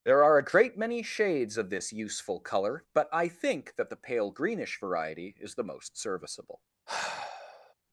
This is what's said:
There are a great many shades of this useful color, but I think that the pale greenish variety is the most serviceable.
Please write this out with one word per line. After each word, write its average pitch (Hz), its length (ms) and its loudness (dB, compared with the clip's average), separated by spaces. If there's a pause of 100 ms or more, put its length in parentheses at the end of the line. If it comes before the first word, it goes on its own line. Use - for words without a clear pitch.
There 135 200 8
are 151 160 8
a 139 40 4
great 214 320 6
many 226 280 -2
shades 139 560 0
of 98 100 -2
this 95 240 -6
useful 104 460 -6
color, 107 520 -2
but 151 220 2
I 170 140 0
think 170 480 -4
that - 160 -4
the 110 40 -10
pale 110 360 -2
greenish 151 480 -4
variety 85 600 -4
is 101 140 -14
the 123 100 -6
most 82 320 -12
serviceable. - 680 -8 (1300)